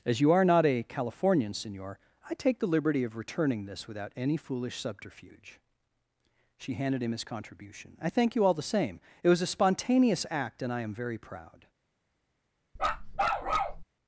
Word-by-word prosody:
As 120 Hz, -2 st, +1 dB
you 145 Hz, +2 st, +7 dB
are 190 Hz, +2 st, +6 dB
not 170 Hz, -2 st, +7 dB
a 125 Hz, -6 st, +3 dB
Californian, 125 Hz, -, 0 dB
senor, 100 Hz, -3 st, -9 dB, 0.3 s
I -, -, -3 dB
take 260 Hz, -7 st, 0 dB
the 225 Hz, -, 0 dB
liberty 155 Hz, -4 st, +2 dB
of 115 Hz, -2 st, -6 dB
returning 115 Hz, 0 st, -2 dB
this 100 Hz, -4 st, -11 dB
without 105 Hz, -2 st, -9 dB
any 135 Hz, +5 st, -1 dB
foolish 125 Hz, -4 st, -6 dB
subterfuge." -, -, -12 dB, 1.0 s
She -, -, -7 dB
handed 135 Hz, -2 st, -2 dB
him 115 Hz, -, -1 dB
his 115 Hz, -, -4 dB
contribution. 105 Hz, -2 st, -13 dB
"I 165 Hz, -, -1 dB
thank 235 Hz, +4 st, +2 dB
you 220 Hz, -, +4 dB
all 190 Hz, -2 st, +6 dB
the 155 Hz, -, -6 dB
same. 200 Hz, +6 st, -1 dB, 0.2 s
It 175 Hz, -, +6 dB
was 175 Hz, 0 st, +6 dB
a 180 Hz, -, 0 dB
spontaneous 210 Hz, -, +3 dB
act, 140 Hz, -8 st, -4 dB
and 130 Hz, -2 st, -3 dB
I 120 Hz, -, -3 dB
am 110 Hz, -2 st, -7 dB
very 120 Hz, 0 st, -6 dB
proud." -, -, -17 dB
135 Hz, 165 wpm, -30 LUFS, 115-175 Hz, 1.0 s, you